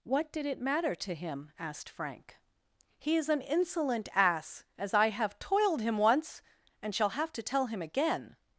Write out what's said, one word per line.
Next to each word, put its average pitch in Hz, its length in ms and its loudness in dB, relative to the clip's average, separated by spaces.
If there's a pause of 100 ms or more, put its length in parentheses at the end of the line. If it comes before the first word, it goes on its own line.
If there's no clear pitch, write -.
"What 285 280 0
did 294 160 -4
it 285 120 -4
matter 277 360 0
to - 180 -6
him?" 151 460 -6
asked 156 280 -8
Frank. - 500 -10 (600)
"He 320 200 0
is 302 120 0
an 302 120 2
insolent 294 760 0
ass, 175 480 2 (120)
as 196 200 -2
I 214 140 6
have 208 280 -2
toiled 392 440 2
him 220 180 0
once, 240 420 4 (400)
and 214 140 -4
shall 208 240 2
have 320 160 -4
to - 80 -4
tell 269 240 0
him 214 160 -4
again." 165 540 -2 (220)